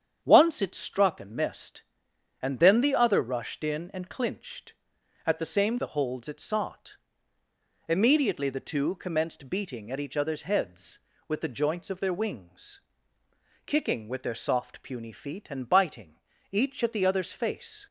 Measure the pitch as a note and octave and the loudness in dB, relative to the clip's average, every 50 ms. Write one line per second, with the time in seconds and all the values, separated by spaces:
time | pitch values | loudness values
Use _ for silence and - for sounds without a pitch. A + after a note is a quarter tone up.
0 | _ _ _ _ _ B2+ F#3 B3+ E4 E4+ - - G3+ F3 - - - - - G3+ | _ _ _ _ _ 10 10 10 10 8 4 0 -2 0 0 -2 -2 0 2 2
1 | G3+ F#3 - - G2+ G2 A2 C3 D#3 A2+ - - - - _ - _ _ _ _ | 2 2 2 -4 -16 -10 -4 -2 -2 -2 -2 -6 -6 -6 _ -12 _ _ _ _
2 | _ _ _ _ _ _ _ _ - C3+ C#3 A#2 E3 F#3 G#3 A#3 A#3+ D4 C#4 A#3 | _ _ _ _ _ _ _ _ -4 -4 2 6 6 6 6 6 2 2 4 4
3 | A#3+ A3+ G#3 E3 B2 A2+ B2+ A#2+ A2+ - - - D#3 D3+ D3+ D#3 E3+ F3 - F#3 | 4 4 4 2 2 0 -4 -4 -4 -6 -8 -4 -4 -4 -4 -4 -6 -8 -10 -10
4 | F3+ - - - B3+ G3 A#2+ - - - - - _ - - _ _ _ _ _ | -10 -10 -6 -4 -4 -4 -4 -6 -12 -14 -14 -12 _ -16 -20 _ _ _ _ _
5 | _ _ _ _ _ E3+ D#3+ - E3 - - G3+ G3+ G#3+ A#3 A#3+ - B2 - D3+ | _ _ _ _ _ -2 -2 0 0 0 2 2 2 2 0 -2 -4 -4 -2 -2
6 | C#3 B2 B2+ B2+ - D3+ C#3+ - - - G#3+ G#3+ F#3 F#2+ - _ _ - - _ | -2 -2 -2 -6 -6 -8 -4 -2 -2 0 0 -2 -2 -4 -8 _ _ -18 -18 _
7 | _ _ _ _ _ _ _ _ _ _ _ _ _ _ _ _ _ - E3 F#3 | _ _ _ _ _ _ _ _ _ _ _ _ _ _ _ _ _ -2 2 4
8 | G#3+ B3 D4 D4+ C#4 A3 F3 - C#3+ C#3 B2+ C3+ - - - C#3+ C#3 D#3 F#3 - | 4 4 4 4 4 0 0 0 -2 -2 -2 -4 -6 -2 -2 0 0 0 -2 -4
9 | - F3+ E3 D#3 D#3+ E3 - - C#3+ B2+ F3 G3+ G3+ - B2 A2+ G#2 A2 C3 C#3 | -6 -2 -2 -2 -2 -2 -4 -10 -6 -6 -4 -4 -4 -6 -8 -10 -8 -6 -6 -6
10 | C#3+ C3+ - D3 D3 D3+ D#3 D3 - D#3 G#3 F#3 A#2 F2+ F2 - - - - - | -6 -4 -2 -2 -2 0 -2 -4 -2 0 0 0 0 -2 -8 -10 -8 -8 -8 -10
11 | _ _ _ _ _ _ D#3 D3+ - C#3+ A#2+ B2 D3 D3 E3+ F3 - - F#3+ F3 | _ _ _ _ _ _ -4 -4 -4 -6 -2 0 0 0 0 -2 -6 -8 -6 -4
12 | G3 F#3+ F3+ F3+ A3 G#3+ D3 G2+ F2 F2 _ - - - - - _ _ _ _ | -2 -4 -2 -2 -2 -4 -4 -8 -12 -18 _ -10 -10 -10 -10 -10 _ _ _ _
13 | _ _ _ _ _ _ _ _ _ _ _ _ _ - - D4+ D4 - D#3 A2+ | _ _ _ _ _ _ _ _ _ _ _ _ _ -2 -2 0 0 0 -4 -4
14 | G#2+ G#2+ B2+ B2+ - B2+ A2+ - - - C3 B2 - - - - - - C3 A#2+ | -4 -8 -8 -4 -4 -4 -2 -2 0 0 0 0 -2 -6 -20 -20 -12 -10 -10 -8
15 | A2+ A2+ G#2+ - - C#3+ D3+ G3 _ - D3 C3 B2+ - F3 F#3+ F#3+ D#3+ - B2 | -8 -10 -14 -10 -8 -8 -8 -8 _ -8 -8 -8 0 4 4 4 4 4 -6 -14
16 | F#2+ D#2+ D#2 _ _ _ _ _ _ _ - G3+ C4 C4+ - - A#3+ A3+ - G#3 | -18 -20 -20 _ _ _ _ _ _ _ 0 0 0 0 0 -2 -2 -2 0 2
17 | F#3 F#3 F#3+ F#3+ F3 - - - A#3+ G#3 D3 - - - - - - - | 2 2 2 2 -2 -4 -4 -2 -2 -2 -2 -4 -6 -6 -6 -6 -8 -10